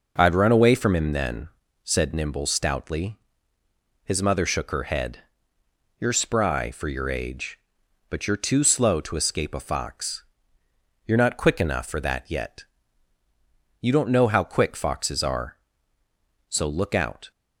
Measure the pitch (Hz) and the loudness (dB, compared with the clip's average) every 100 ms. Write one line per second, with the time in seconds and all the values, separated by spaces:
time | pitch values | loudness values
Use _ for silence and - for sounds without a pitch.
0 | _ - 90 90 104 117 117 123 110 87 | _ 4 4 6 4 6 6 6 2 2
1 | 76 71 65 58 - _ _ _ - - | 0 -2 -2 -6 -12 _ _ _ -4 0
2 | 76 80 76 69 71 - 76 67 - 80 | 0 -2 -4 -4 -4 -2 -2 -4 -4 -6
3 | 95 107 _ _ _ _ _ _ _ _ | -6 -10 _ _ _ _ _ _ _ _
4 | - 95 101 95 85 - - 71 - 71 | -6 0 2 2 0 -2 -4 -6 -4 -4
5 | 62 60 _ _ _ _ _ _ _ _ | -4 -10 _ _ _ _ _ _ _ _
6 | 120 120 - 113 98 71 58 - 78 67 | -2 -2 0 0 2 0 -4 -6 -6 -4
7 | 67 64 62 65 - - _ _ _ _ | -4 -4 -6 -8 -12 -14 _ _ _ _
8 | _ 78 - 104 - 135 147 - 117 80 | _ -6 -4 -4 0 2 2 4 2 2
9 | - 78 - - 76 71 - 73 58 - | -2 -4 -2 -4 -6 -8 -4 -6 -6 -10
10 | - - _ _ _ _ _ _ _ _ | -10 -10 _ _ _ _ _ _ _ _
11 | - 113 123 - 170 - 82 64 - 78 | 0 2 2 4 2 2 -2 -2 -6 -6
12 | 67 64 - 71 52 - - _ _ _ | -4 -6 -4 -6 -6 -12 -20 _ _ _
13 | _ _ _ _ _ _ _ _ 117 143 | _ _ _ _ _ _ _ _ 2 2
14 | 117 127 120 104 87 - 110 - 78 65 | 4 4 4 2 0 0 0 0 -4 -4
15 | - 69 71 64 62 _ _ _ _ _ | -6 -4 -2 -4 -8 _ _ _ _ _
16 | _ _ _ _ _ - 78 76 101 101 | _ _ _ _ _ -4 -2 -2 -2 0
17 | 64 50 - _ _ _ | -2 -6 -20 _ _ _